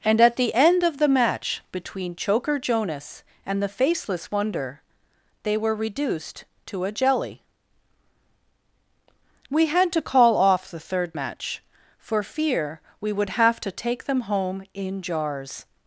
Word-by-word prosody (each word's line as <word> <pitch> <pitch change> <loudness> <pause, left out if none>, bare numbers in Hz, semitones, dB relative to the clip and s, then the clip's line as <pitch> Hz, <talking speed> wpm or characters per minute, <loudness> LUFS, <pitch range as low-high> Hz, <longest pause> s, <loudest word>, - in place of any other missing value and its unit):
And 220 0 +4
at 235 0 +8
the 250 -2 +1
end 335 +9 +6
of 335 -4 +2
the 300 +1 +4
match 260 -4 +2
between 180 -1 -6
Choker 245 - 0
Jonas 215 - -3 0.2
and 195 0 -2
the 200 - 0
Faceless 210 - -1
Wonder, 205 -10 -3 0.6
they 210 0 +1
were 220 0 0
reduced 220 - -4 0.2
to 185 -2 -5
a 195 - -1
jelly. 265 +5 0 2.1
We 315 +4 +4
had 350 +3 +3
to 330 -1 +1
call 240 -6 +6
off 190 -1 +3
the 165 - -8
third 175 0 -4
match 135 -4 -5 0.3
for 215 -1 -2
fear 195 - -2 0.2
we 210 0 -2
would 205 -1 -1
have 230 +1 +4
to 195 - -4
take 240 +4 -4
them 265 -2 0
home 195 -3 -2
in 195 -1 -5
jars. 150 -6 -5
210 Hz, 150 wpm, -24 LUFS, 185-255 Hz, 2.1 s, at